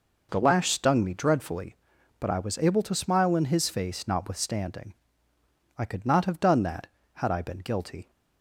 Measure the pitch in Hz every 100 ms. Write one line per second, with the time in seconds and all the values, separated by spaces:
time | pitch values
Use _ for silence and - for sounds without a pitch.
0 | _ _ _ 95 131 180 - - 131 135
1 | 95 90 143 151 - 85 - _ _ _
2 | _ _ 104 92 101 - 165 202 202 185
3 | - 185 185 170 143 165 - 101 92 90
4 | - 92 90 - - 110 92 - 101 -
5 | _ _ _ _ _ _ _ - 117 95
6 | 120 160 185 165 190 143 92 80 - _
7 | _ - 117 87 87 90 92 107 87 90
8 | - _ _ _